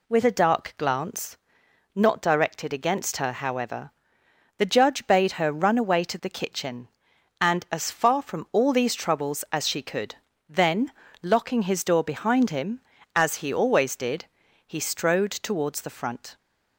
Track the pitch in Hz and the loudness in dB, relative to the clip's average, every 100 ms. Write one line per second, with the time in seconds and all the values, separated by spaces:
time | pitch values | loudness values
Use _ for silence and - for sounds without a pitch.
0 | _ 226 240 - 170 165 - - 143 131 | _ 2 4 4 2 2 -2 -4 -2 -2
1 | 160 - - - _ _ _ _ _ 196 | -4 -10 -12 -16 _ _ _ _ _ 2
2 | 220 - 170 151 156 - 151 139 165 196 | 2 2 0 2 0 -2 -8 -4 -2 -2
3 | - - 131 123 139 127 120 120 139 _ | -4 -4 -6 -4 -6 -4 -6 -8 -10 _
4 | _ _ _ _ _ _ 202 247 277 269 | _ _ _ _ _ _ 2 4 4 2
5 | - 190 190 - 156 151 190 233 208 175 | 2 4 4 0 -2 2 2 2 2 0
6 | 175 180 - - - - 135 123 123 _ | 0 -8 -10 -8 -8 -8 -8 -10 -16 _
7 | _ _ _ _ 175 175 - 165 - - | _ _ _ _ 0 0 -4 -6 -6 2
8 | 233 277 - 170 - 196 262 254 247 - | 2 2 -4 -10 -2 2 4 2 0 -2
9 | - 151 143 147 - 156 - 151 - 131 | -2 -2 -2 -6 -4 -4 -2 -6 -6 -8
10 | 107 - _ _ _ 151 170 180 285 _ | -8 -12 _ _ _ 0 2 2 -2 _
11 | - - 175 226 - 247 185 190 - 170 | -20 -14 0 0 2 -2 0 -2 2 2
12 | 156 147 214 254 247 147 165 247 _ _ | 2 -4 0 2 2 0 -6 -8 _ _
13 | _ 165 160 - 143 123 240 196 135 - | _ 0 0 0 -4 0 2 2 2 -4
14 | 123 156 - _ _ _ _ 156 - - | -4 -6 -10 _ _ _ _ -6 -6 -2
15 | 170 180 202 - - 190 147 - 147 - | 2 2 0 -4 -6 -2 -2 -4 -12 -8
16 | 127 120 - - _ _ _ | -8 -8 -14 -20 _ _ _